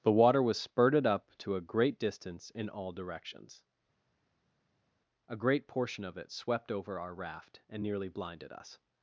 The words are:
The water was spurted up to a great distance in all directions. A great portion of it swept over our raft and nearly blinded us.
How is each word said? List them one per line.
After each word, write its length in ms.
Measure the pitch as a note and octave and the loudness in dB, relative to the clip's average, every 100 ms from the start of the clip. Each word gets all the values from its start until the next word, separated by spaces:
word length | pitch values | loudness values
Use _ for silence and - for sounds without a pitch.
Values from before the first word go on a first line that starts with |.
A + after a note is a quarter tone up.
The 80 | A2 | 6
water 300 | G#2+ A#2 C3+ | 8 8 6
was 180 | B2 G#2+ | 2 0
spurted 460 | - - B2 D3 | -2 4 6 6
up 240 | B2 G2+ _ - | 2 0 _ -12
to 180 | - | -4
a 60 | F#2+ | -4
great 380 | E2+ A2 C3 A#2+ | -2 2 2 0
distance 500 | A2 - F#2 E2+ - | -4 -4 -12 -12 -12
in 200 | A2+ G#2+ | -8 -8
all 220 | G#2 F#2 | -8 -8
directions. 720 | F2+ F2+ E2 - - - - _ _ _ _ _ _ _ _ _ _ _ _ _ _ _ _ _ | -8 -8 -10 -12 -16 -20 -20 _ _ _ _ _ _ _ _ _ _ _ _ _ _ _ _ _
A 80 | A#2 | -2
great 280 | A#2+ C#3 | 2 2
portion 380 | - B2+ A#2+ - | 0 -4 -4 -4
of 140 | G2 F2+ | -8 -10
it 120 | - | -12
swept 440 | - - A#2 - | -10 -4 -4 -2
over 260 | G#2 F#2+ F#2 | -6 -4 -8
our 160 | F2+ | -8
raft 460 | F2 F2 D#2 - - _ | -8 -10 -10 -16 -20 _
and 160 | A2 | -6
nearly 240 | G#2 G2+ F#2+ | -4 -4 -4
blinded 440 | G2+ F2 E2+ C#2 | -6 -8 -10 -14
us. 280 | - - - _ _ | -16 -16 -20 _ _